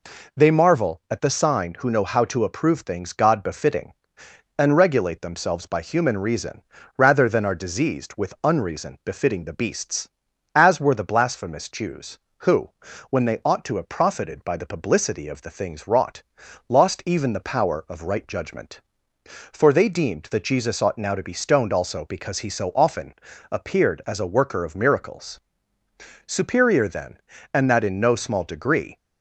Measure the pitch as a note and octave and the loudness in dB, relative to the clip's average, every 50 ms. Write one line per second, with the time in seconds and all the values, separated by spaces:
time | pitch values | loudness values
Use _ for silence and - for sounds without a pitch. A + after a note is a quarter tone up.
0 | _ - - - - - _ C3 D3 D#3 D#3+ D#3 E3 F3+ E3+ A#2 G#2+ E2+ E2 _ | _ -20 -20 -20 -20 -14 _ 4 6 6 8 6 6 6 4 4 2 -4 -4 _
1 | _ _ A2 - - C#3+ - - - D#3 C#3 A2 F2+ F2 E2+ - - B2 A2+ A2 | _ _ -6 -2 -2 -2 0 2 0 2 2 0 -2 -4 -8 -6 -4 0 0 0
2 | G2 - - B2 A#2 - - B2+ G#2+ F#2+ - - - D#3+ E3 - - - F2+ F2 | 0 2 2 0 0 2 0 -2 -2 -2 -2 0 0 0 0 0 -4 -8 -8 -8
3 | F2+ - - - A2 A2 A2+ G#2 F#2+ F2+ F2 - - D3+ - D#2 - - _ _ | -8 -12 -2 2 4 4 4 2 -2 -8 -8 -2 -2 -2 -2 -2 -8 -10 _ _
4 | _ _ _ _ - - - _ _ _ _ - C#3+ D3 C#3+ D#3+ F#3 F#3 C#3 A#2+ | _ _ _ _ -20 -20 -20 _ _ _ _ 0 2 4 6 6 6 6 4 0
5 | F#2 F2 E2+ - - E2+ E2+ - - G2 E2+ E2+ - - - E2+ E2 - - E3 | 0 0 -4 -6 -10 -10 -10 -6 -4 -4 -4 -4 -4 -4 -6 -6 -4 -4 -4 0
6 | F3 C3+ G#2+ G2 G2 A2 A#2 G2+ - - - - _ _ _ - - - _ - | 0 0 0 0 -2 -2 -2 -4 -4 -10 -12 -14 _ _ _ -20 -20 -14 _ 4
7 | C3 C3 C#3+ C#3 C3 A2+ G#2+ A2+ G#2 G2+ F#2+ D#2+ F#2+ F2+ E2+ G#2 D#3 D3+ F2 C#2 | 6 6 6 6 4 2 2 0 0 0 -4 -4 -6 -8 -4 -2 -2 -2 -4 -8
8 | - - - - G2 - - _ - D3+ E3+ D3+ G#2+ F2 D#2 D2+ - D2+ - _ | -12 -14 -6 -6 -6 -6 -6 _ 0 0 0 0 -2 -4 -6 -8 -12 -14 -16 _
9 | _ - - - - C#3 A2 F2 D#2 D#2+ D#2 - A#2+ G2+ - - - _ - - | _ -10 -6 -2 -2 -2 -2 -4 -8 -10 -6 -4 -6 -4 -4 -10 -12 _ -10 -10
10 | - _ _ _ _ _ _ _ _ _ _ D3+ E3 F#3 F3 - C#3+ C#3+ C3 G#2+ | -10 _ _ _ _ _ _ _ _ _ _ 6 6 6 6 4 0 0 0 0
11 | F#2+ - G#2 A2+ B2 B2 - - - F2 D#2 D#2 - - - - A2 F2 C2+ D2 | -2 0 0 0 0 0 -4 -10 -12 -12 -10 -12 -14 -14 -8 -8 -8 -8 -8 -12
12 | - - - _ _ _ _ _ - F#3 E3+ F#2+ - - _ _ _ - - - | -16 -18 -20 _ _ _ _ _ 0 2 2 2 0 -6 _ _ _ -20 -20 -20
13 | - _ - C3 B2 A#2 A2 - _ A#2 F3 - _ - A#2 F#2+ F2+ _ - - | -8 _ 0 0 2 0 -2 0 _ 0 0 0 _ -6 -6 -6 -6 _ 0 0
14 | E3 G3 - - G#2 D2+ - C#2 _ - F2 E2 D#2 - - D#2+ - F#2+ D3 - | 0 0 2 -2 -8 -8 -10 -10 _ -6 -6 -6 -6 -10 -12 -10 0 2 2 2
15 | - - - D#2+ D2 D2 D2 - - E2 - - G2+ F2 D#2 D2+ - F#2+ A2 B2+ | 2 -2 -6 -8 -8 -10 -12 -12 -14 -18 -10 -10 -10 -10 -10 -14 -4 2 2 2
16 | A2 - _ - _ _ _ _ - - - - _ _ A#2+ C3+ E3+ F#3+ - - | 2 0 _ -20 _ _ _ _ -20 -20 -20 -20 _ _ 4 4 4 4 0 -6
17 | - F3 F3 E3+ C#3 B2+ G#2 F#2+ - - - B2+ G#2 F2+ D2+ D#2 - - F2+ D#2+ | -4 -2 -2 0 0 -2 -4 -4 -6 -4 -2 0 0 0 -2 -4 -6 -10 -12 -10
18 | E2 E2+ G2 A2 - - - F#2 E2 - - A#1 - _ - - _ _ _ _ | -4 -4 -4 -4 -4 -6 -8 -8 -8 -8 -12 -16 -16 _ -20 -20 _ _ _ _
19 | _ _ _ _ _ - - - - - - - D#3 D3+ C3 D#3+ G#3+ A#3 E3 F3 | _ _ _ _ _ -20 -20 -20 -20 -20 0 4 6 6 6 6 4 2 2 0
20 | D#3+ A#2+ E2+ D2+ - - - G#2+ - - C3+ B2+ A2+ A#2+ G2+ - A2 G2+ - - | 0 0 -2 -6 -8 -6 -6 -4 -2 0 -2 0 0 -2 -2 0 0 0 0 -2
21 | G#2 G2+ G2+ F#2+ F#2 - F2 - - - D3 C#3 A#2+ G2 G2 F2+ F2+ - - E2+ | -4 -4 -4 -4 -6 -8 -10 -10 0 2 2 2 4 2 0 -2 -2 -2 -6 -10
22 | D2+ _ F#2+ F2+ - - G2 - - G2+ - - G2+ F#2 - B2+ D3+ D#3 - F#2 | -8 _ -10 -10 -8 -8 -8 -8 -8 -8 -8 -6 -6 -4 2 2 2 2 0 -6
23 | C#2+ - _ _ _ - - - - _ - - _ - - F#3+ E3 G#2+ D#2+ - | -12 -12 _ _ _ -20 -20 -20 -10 _ -8 -8 _ -2 0 2 2 2 0 -4
24 | - - G#2+ F#2+ G2+ F2 F#2 B2 C#3 - - F#2+ E2+ E2 D#2 F#2+ A2 C#3 C3 - | -8 -8 -6 -6 -6 0 2 0 0 2 -2 -6 -6 -6 -4 0 2 2 2 0
25 | - - - - - - - - _ _ _ _ _ _ _ _ _ _ _ _ | -2 -12 -16 -16 -16 -18 -18 -20 _ _ _ _ _ _ _ _ _ _ _ _
26 | - - - - _ - - - F#3 - - B3 B3+ A#3+ G3+ C3+ G#2+ F#2 - D#2+ | -20 -20 -20 -20 _ -6 -4 -4 -2 0 2 4 4 6 6 4 2 2 -2 -8
27 | C#2 B1 B1+ _ _ _ - - - _ - C#3+ C3+ C3 B2 A#2 G#2+ G2+ F#2 G2 | -10 -10 -18 _ _ _ -20 -20 -14 _ 0 2 4 6 4 4 4 0 -2 2
28 | A2 A#2+ A#2+ A2 - - A2 F#2+ E2+ - E2+ D2 - B2+ D#3+ A#2 D2+ - - _ | 2 2 2 2 -2 -4 -4 -4 -4 -6 -10 -6 -2 0 0 0 -2 -6 -16 _
29 | _ _ _ _ | _ _ _ _